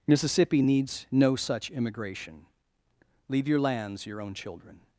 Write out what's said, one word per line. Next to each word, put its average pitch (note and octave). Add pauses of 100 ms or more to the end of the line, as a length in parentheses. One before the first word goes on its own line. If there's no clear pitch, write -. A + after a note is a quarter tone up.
Mississippi D3
needs C3+
no C3+
such -
immigration. G2+ (840)
Leave C3+
your D3
lands A2+
your G#2+
own G2+
children. F2 (180)